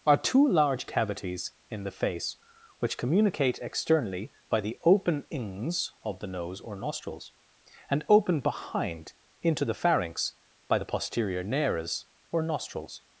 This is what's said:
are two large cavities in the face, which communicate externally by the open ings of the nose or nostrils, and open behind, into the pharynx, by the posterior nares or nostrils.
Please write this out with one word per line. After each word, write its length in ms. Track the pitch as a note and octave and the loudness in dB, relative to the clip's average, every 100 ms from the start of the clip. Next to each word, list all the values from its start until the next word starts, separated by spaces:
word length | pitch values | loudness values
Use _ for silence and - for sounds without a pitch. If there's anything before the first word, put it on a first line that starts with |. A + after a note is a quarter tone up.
are 120 | - C#3+ | 4 4
two 300 | - C4 C#4+ | 4 4 6
large 400 | E3+ D3 C3 - | 4 2 0 -2
cavities 640 | - G#2+ G2 F#2 F2+ - _ _ | 0 0 -2 -4 -4 -8 _ _
in 140 | G#2+ | -6
the 80 | G2 | -6
face, 460 | - G#2+ F2 - - _ _ - _ | -2 -2 -2 -6 -10 _ _ -20 _
which 180 | A#2+ - | -4 -2
communicate 640 | B2+ F3+ G#3+ - C3 - | 2 4 2 2 0 0
externally 720 | B2 - - D#3+ A2 F#2 A2+ _ _ | -6 -6 2 2 2 -4 -6 _ _
by 120 | A2 | 0
the 180 | G#2 A#2 E3 | 0 0 4
open 400 | G3 F#3 D3 - | 4 4 -2 -4
ings 600 | C3+ G#2+ F#2+ C3 F3 - _ | -6 -4 -4 -4 -4 -8 _
of 160 | - F2+ | -8 -6
the 80 | G2 | -6
nose 340 | F#2 F2 F#2+ | -4 -6 -8
or 140 | - G2 | -10 -6
nostrils, 580 | A#2+ - - D#2+ - _ _ _ - - - | -6 -6 -8 -10 -14 _ _ _ -20 -20 -2
and 160 | D3 - | -2 6
open 320 | G#3 - D#3 | 6 6 0
behind, 720 | C3+ - - G3+ A2 E2 D#2+ _ _ _ | 0 -4 -6 -4 -4 -6 -12 _ _ _
into 240 | E3+ D3+ B2 | -2 0 0
the 80 | |
pharynx, 600 | G#2+ F3 D3 E2+ E2 - _ _ _ _ | 2 2 2 0 -4 -8 _ _ _ _
by 120 | A2+ | 0
the 80 | |
posterior 580 | - G2 - A#2 G#2 F2+ | 2 -4 -2 -2 0 0
nares 640 | F#2+ C3+ C#3 E2+ E2 - - _ _ | -2 0 0 -2 -4 -8 -10 _ _
or 120 | E3 | -4
nostrils. 600 | D#3+ D3 - E2+ D#2 - _ _ | -2 -4 -4 -8 -8 -14 _ _